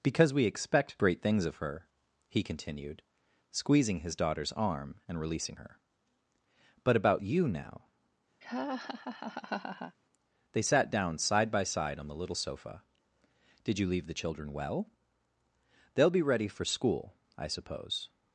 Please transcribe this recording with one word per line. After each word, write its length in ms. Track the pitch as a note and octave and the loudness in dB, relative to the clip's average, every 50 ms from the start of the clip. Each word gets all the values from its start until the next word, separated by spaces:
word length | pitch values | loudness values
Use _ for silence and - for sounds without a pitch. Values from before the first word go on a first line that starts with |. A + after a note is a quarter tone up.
| - | 0
"Because 300 | C#3 A#2 - E3 C#3+ C3+ | 0 6 6 6 6 6
we 120 | C#3+ B2 | 4 4
expect 520 | G2 - - - - - B2 D3 - - | 4 2 -2 -2 4 4 4 4 2 0
great 240 | - G#2+ F#2 E2+ - | 4 4 4 4 4
things 240 | - G#2+ G#2+ G#2 F2 | 2 2 2 4 2
of 120 | D#2+ - | 0 -2
her," 300 | - D#2+ D2 C#2+ D#2+ - _ _ _ _ _ _ _ _ | -4 -6 -6 -6 -8 -14 _ _ _ _ _ _ _ _
he 140 | _ - A2 | _ -2 -2
continued, 600 | F#2+ - E2 - - - D2+ D2 C#2+ D2 D#2+ - _ _ _ _ _ _ _ _ _ _ | -2 -2 -6 -6 -6 -8 -8 -8 -8 -10 -12 -12 _ _ _ _ _ _ _ _ _ _
squeezing 480 | - - - - C#3+ D3 C3 G#2+ F#2 E2 | -10 -6 2 4 4 4 4 2 0 -2
his 160 | D2+ E2+ D#2+ | -4 -8 -2
daughter's 360 | - F2 D#2+ D#2 D#2 D2+ - - | 0 0 0 2 -2 -4 -6 -2
arm 460 | - A2 G2+ D#2+ C#2+ C#2+ C#2 D#2 - _ | -2 0 0 -2 -4 -6 -10 -14 -16 _
and 120 | - E2+ D#2+ | -8 -6 -4
releasing 380 | D#2 D#2+ E2 - - - - | -2 -2 -4 -4 -4 -8 -10
her. 260 | - - - - _ _ _ _ _ _ _ _ _ _ _ _ _ _ _ _ _ _ _ _ _ _ | -12 -16 -18 -20 _ _ _ _ _ _ _ _ _ _ _ _ _ _ _ _ _ _ _ _ _ _
"But 100 | B2+ A#2 | 4 4
about 260 | A2 F#2+ G#2+ F#2+ - | 6 6 4 4 4
you 280 | G2+ G2 C#3+ F#3 F3+ C3+ | 0 0 0 2 2 2
now." 340 | F2 D2 C2+ - - - _ _ _ _ _ _ _ _ _ _ _ _ - - A#3+ B3+ C4 C#4+ C4+ A#3 - - B3+ - - B3+ A#3 - - A3 - - - - G#3+ G3+ - - - - - F#3 _ _ _ _ _ _ _ _ _ _ _ _ - | 0 -4 -6 -10 -16 -18 _ _ _ _ _ _ _ _ _ _ _ _ -14 -10 -8 -6 -6 -6 -6 -8 -8 -10 -12 -10 -12 -12 -12 -10 -12 -10 -10 -12 -8 -8 -8 -8 -6 -10 -10 -10 -12 -14 _ _ _ _ _ _ _ _ _ _ _ _ -4
They 100 | A2+ G#2+ | -2 0
sat 260 | - D3+ C3+ - - | 4 4 4 4 2
down 300 | - G#2+ F#2+ E2+ D#2+ D2+ | 0 0 0 0 -2 -2
side 320 | - - G#2 G#2 A2+ A2+ | -2 2 4 4 4 4
by 100 | A2 G2+ | 2 0
side 380 | F#2+ - - F2+ D#2 D2 C#2+ C#2+ | 0 0 -2 -2 -2 -2 -4 -6
on 80 | D2 | -8
the 80 | D2 D2 | -10 -6
little 200 | D#2+ F2+ E2+ E2+ | -8 -6 -6 -4
sofa. 500 | - - - C#2 - - - - - _ _ _ _ _ _ _ _ _ _ _ _ _ _ _ _ _ | -6 -4 -6 -8 -8 -12 -16 -16 -16 _ _ _ _ _ _ _ _ _ _ _ _ _ _ _ _ _
"Did 140 | - G#2+ | -2 0
you 100 | G2 G2+ | 0 2
leave 180 | F2+ F2+ F2+ D2 | 2 0 -2 -2
the 80 | D#2 E2 | -6 -8
children 400 | - - E2 D#2+ D2 D2+ D2 C#2+ | -6 -4 -6 -6 -6 -10 -8 -6
well? 360 | D2 C#2+ D2 G#2+ E3 G#3+ _ _ _ _ _ _ _ _ _ _ _ _ _ _ _ _ _ _ _ _ _ _ | -6 -4 -4 -4 -4 -6 _ _ _ _ _ _ _ _ _ _ _ _ _ _ _ _ _ _ _ _ _ _
They'll 140 | B2+ C#3+ F3+ | 4 4 6
be 120 | F3 F#3+ | 6 4
ready 260 | D#3 C#3+ B2+ A2 G#2+ | 4 4 4 2 2
for 160 | G2+ - - F2 | -2 -2 -6 -4
school, 500 | - - - - A#2 E2+ B1+ - - - _ _ _ _ | -4 -2 0 2 2 2 0 -4 -10 -18 _ _ _ _
I 120 | - - | -10 -8
suppose. 600 | D2+ - - - - D#2 - - - - - - - _ _ _ _ | -6 -6 -8 -8 -10 -10 -10 -6 -6 -8 -8 -8 -12 _ _ _ _